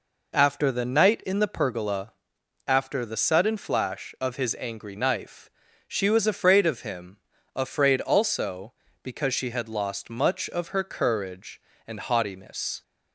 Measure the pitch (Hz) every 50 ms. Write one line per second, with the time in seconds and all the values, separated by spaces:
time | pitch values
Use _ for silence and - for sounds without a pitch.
0 | _ _ _ _ _ _ - 156 143 143 - - 147 139 120 123 120 123 127 147
1 | 175 202 226 214 - 185 190 202 208 202 - - 151 131 107 117 107 104 101 98
2 | 98 110 _ _ _ _ _ _ _ _ _ _ _ - 135 135 - - - 131
3 | 120 104 110 - - - 160 165 185 214 226 202 - - 131 113 101 95 98 -
4 | - - - _ 131 131 120 - 131 117 113 - 131 120 113 107 - 104 98 101
5 | 123 135 120 101 - - - - - _ _ _ _ _ _ _ _ _ - -
6 | 196 202 214 226 190 214 190 - - 180 190 202 185 170 127 - - 113 95 90
7 | 90 90 101 _ _ _ _ _ _ _ _ 131 135 - - - 143 139 135 127
8 | - 127 143 196 226 - - - 110 101 92 92 98 113 _ _ _ _ _ _
9 | _ 135 120 - 151 135 127 - 131 120 113 123 113 113 110 107 101 98 98 -
10 | - - 117 120 139 175 185 - - - - 175 170 - - 196 185 _ - -
11 | 147 123 113 104 98 92 92 92 - - - _ _ _ _ _ _ - 110 104
12 | - - 123 117 110 104 95 95 98 - - - - - - - _ _ _ _
13 | _ _